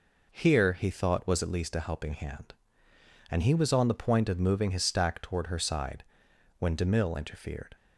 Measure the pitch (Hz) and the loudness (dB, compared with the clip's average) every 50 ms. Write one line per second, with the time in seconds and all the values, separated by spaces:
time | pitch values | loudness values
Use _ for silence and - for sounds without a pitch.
0 | _ _ _ _ _ _ _ - - 165 151 120 98 92 90 - - 95 - - | _ _ _ _ _ _ _ 0 4 6 6 6 6 4 2 0 -2 -4 -2 0
1 | - 90 90 87 - - 90 - 85 85 87 87 85 - - 82 80 - 82 - | 0 0 0 0 2 0 0 0 0 -4 -4 -4 -4 -4 -6 -6 -4 -6 -6 -6
2 | - 78 76 - 80 73 - - - _ - _ _ _ _ _ _ _ _ _ | -6 -8 -8 -8 -8 -10 -10 -12 -16 _ -20 _ _ _ _ _ _ _ _ _
3 | _ - - - - - - 82 80 120 151 165 160 - - 127 123 120 113 - | _ -20 -20 -20 -10 -4 -2 2 2 4 4 4 2 2 4 2 4 2 0 0
4 | - - 113 113 110 104 92 87 90 92 98 95 107 98 92 90 - - - 101 | 0 2 2 2 2 0 0 0 2 2 2 2 0 -2 0 -2 -2 -2 0 0
5 | 90 82 - - - - 95 90 78 80 90 82 - - 80 76 69 65 67 - | 0 0 -2 -6 -10 -6 -4 -4 -4 -4 -6 -6 -4 -4 -4 -4 -6 -6 -10 -14
6 | - _ _ _ _ _ _ _ _ _ _ _ 95 87 82 78 90 90 104 113 | -18 _ _ _ _ _ _ _ _ _ _ _ -2 0 0 2 2 2 2 2
7 | 104 85 82 78 76 - - - - - 73 - - - - _ _ _ _ | 2 0 -2 -6 -8 -10 -14 -12 -10 -10 -10 -10 -12 -16 -20 _ _ _ _